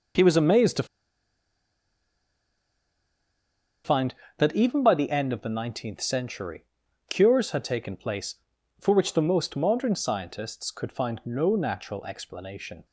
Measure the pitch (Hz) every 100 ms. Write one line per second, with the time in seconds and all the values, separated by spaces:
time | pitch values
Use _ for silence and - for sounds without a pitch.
0 | _ - 185 160 151 220 226 - - _
1 | _ _ _ _ _ _ _ _ _ _
2 | _ _ _ _ _ _ _ _ _ _
3 | _ _ _ _ _ _ _ _ - 139
4 | 131 - - _ 151 202 240 294 240 160
5 | 143 143 139 117 113 110 117 113 117 92
6 | - 127 123 - 92 80 _ _ _ _
7 | _ - 208 262 - 143 - 120 110 95
8 | 117 101 - - _ _ _ _ - 202
9 | - - 156 185 - 143 165 240 254 196
10 | - 104 87 - 110 - - - - -
11 | 123 113 120 127 170 220 135 95 - 101
12 | - 95 - 90 95 98 - 90 -